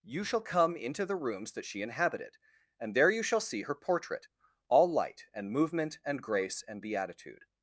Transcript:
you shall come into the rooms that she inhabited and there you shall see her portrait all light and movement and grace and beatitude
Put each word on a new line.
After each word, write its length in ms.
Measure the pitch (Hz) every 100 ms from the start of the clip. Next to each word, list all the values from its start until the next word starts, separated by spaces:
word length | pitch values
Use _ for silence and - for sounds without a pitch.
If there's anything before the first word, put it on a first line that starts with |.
you 200 | - 180
shall 180 | 208 226
come 340 | 220 175 165
into 300 | 170 117 151
the 100 | 190
rooms 360 | 190 131 98 110
that 140 | -
she 180 | - 101
inhabited 540 | 110 120 170 107 - _ _ _ _ _
and 160 | 110
there 160 | 110 160
you 100 | 220
shall 200 | 214 226
see 220 | - 107
her 120 | 113
portrait 520 | 143 - 170 - - - _ _ _ _
all 200 | 127 175
light 380 | 147 73 - -
and 180 | 107 101
movement 480 | 127 160 170 156 -
and 180 | 143 143
grace 400 | 110 101 95 -
and 180 | - 104
beatitude 640 | 104 101 92 - - - - _